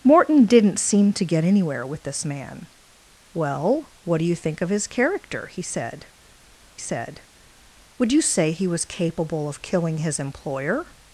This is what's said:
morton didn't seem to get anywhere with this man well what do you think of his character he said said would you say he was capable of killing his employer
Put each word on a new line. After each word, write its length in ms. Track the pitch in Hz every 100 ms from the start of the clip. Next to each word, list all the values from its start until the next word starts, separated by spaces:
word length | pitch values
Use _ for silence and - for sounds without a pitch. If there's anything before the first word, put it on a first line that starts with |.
morton 420 | 254 320 - 302
didn't 340 | 214 240 208 -
seem 340 | - 202 202
to 120 | 196
get 180 | 170 160
anywhere 420 | 170 202 170 127
with 180 | 127 151
this 220 | 143 -
man 420 | 151 143 - 147 - _ _ _ _ _ _
well 560 | 170 147 139 170 285 - -
what 160 | - 160
do 60 |
you 100 | 170
think 260 | 170 160 156
of 80 | 170
his 180 | 208 -
character 600 | - 269 403 - 120 -
he 140 | -
said 460 | - 170 117 - - _ - - - - - -
said 460 | - 131 117 160 - _ - _ - - - -
would 120 | 240
you 100 | 294
say 300 | - - 156
he 160 | 165 185
was 180 | 170
capable 600 | - - 165 - 160 160 147
of 140 | 147
killing 380 | - 185 165 160
his 200 | 160 143
employer 680 | 139 - 151 135 143 247 349 - -